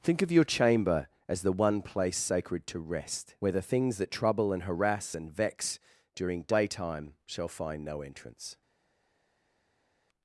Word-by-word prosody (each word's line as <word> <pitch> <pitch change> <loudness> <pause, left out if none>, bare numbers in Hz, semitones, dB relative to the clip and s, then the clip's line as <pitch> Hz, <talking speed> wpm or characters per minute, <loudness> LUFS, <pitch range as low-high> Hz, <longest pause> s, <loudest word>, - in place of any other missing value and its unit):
Think 170 +3 +3
of 185 - 0
your 165 -2 +8
chamber 110 - +4 0.2
as 90 +1 -3
the 95 - +4
one 105 +1 +3
place 90 -2 -1
sacred 90 -2 -1
to 85 - -6
rest, 85 +1 -6
where 100 -1 +1
the 95 0 0
things 125 +4 0
that - - -2
trouble 110 -2 +2
and 90 -2 -2
harass 100 +2 0
and 80 -1 -8
vex 75 - -1 0.4
during 90 -2 -3
daytime 85 -9 -1
shall 85 -1 -6
find 75 -2 -7
no 75 -1 -7
entrance. 70 -1 -12
95 Hz, 150 wpm, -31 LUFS, 85-105 Hz, 0.4 s, your